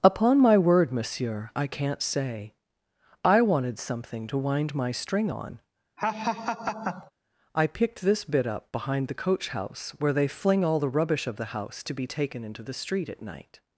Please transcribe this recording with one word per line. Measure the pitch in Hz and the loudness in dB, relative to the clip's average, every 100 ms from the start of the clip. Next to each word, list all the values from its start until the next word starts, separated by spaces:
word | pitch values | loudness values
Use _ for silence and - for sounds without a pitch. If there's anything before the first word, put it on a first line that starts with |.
"Upon | 190 190 226 277 | 6 6 4 6
my | 247 208 | 8 8
word, | 170 175 156 | 6 4 4
Monsieur, | 123 110 - 120 107 110 | 0 -4 -4 -4 -4 -6
I | - 143 | -6 -6
can't | - 143 143 | -4 -4 -4
say. | - 143 135 113 101 _ _ _ _ _ _ _ | -4 -2 -4 -8 -12 _ _ _ _ _ _ _
I | 180 214 | 6 6
wanted | 226 156 123 113 | 6 4 2 -4
something | - 120 117 113 110 | -6 -6 -4 -8 -2
to | 139 | -2
wind | 135 143 151 | 0 0 0
my | 139 123 | -2 -2
string | 120 - 196 214 | -4 -2 -2 0
on. | 113 - 104 _ _ _ - 220 220 220 214 226 226 254 214 208 185 - _ _ _ _ - | -4 -8 -14 _ _ _ -4 -4 -2 -4 -4 -6 -6 -6 -4 -6 -8 -16 _ _ _ _ -2
I | 156 | -2
picked | - 226 - | 0 -2 0
this | 180 208 | 0 0
bit | - 139 120 | 0 0 0
up | 107 _ | -4 _
behind | 117 139 135 135 | -8 -4 -2 -4
the | - | -4
coach | - 117 - | -2 -2 -2
house | 110 98 - - - | -6 -6 -8 -14 -2
where | 185 | 0
they | 139 143 | 2 0
fling | - 196 196 | 0 2 4
all | 170 160 | 2 2
the | 139 | 0
rubbish | 139 160 151 - | 0 0 0 -2
of | 107 | -6
the | 107 | -6
house | 110 101 - | -6 -6 -10
to | - | -8
be | 131 127 | -6 -6
taken | - 139 123 | -4 -4 -4
into | 110 107 | -10 -10
the | 113 | -10
street | 127 - 190 165 | -10 -4 -4 -4
at | - | -8
night." | 107 78 - - _ | -12 -12 -16 -20 _